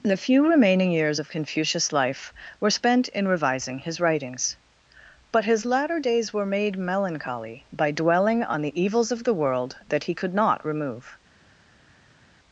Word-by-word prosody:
The 195 -4 +2
few 265 - +4
remaining 185 - +5
years 155 -2 +1
of 155 -1 -6
Confucius' 155 +1 -1
life 135 -2 -1 0.3
were 210 - +1
spent 245 +4 +3
in 200 -1 -2
revising 130 -7 -1
his 165 +4 -7
writings; 145 -7 -1 0.7
but 225 -1 +2
his 225 +1 +1
latter 290 +7 0
days 235 -5 0
were 205 -1 -2
made 200 0 -1
melancholy 150 - -5
by 150 -2 -1
dwelling 180 +9 +2
on 155 - -3
the 150 +4 -3
evils 230 +4 +1
of 240 -1 -4
the 240 -2 +2
world 130 -5 -2
that 150 0 -1
he 175 - -3
could 185 +2 -5
not 215 -4 +2
remove. 150 -6 -6
180 Hz, 160 wpm, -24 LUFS, 150-220 Hz, 0.7 s, remaining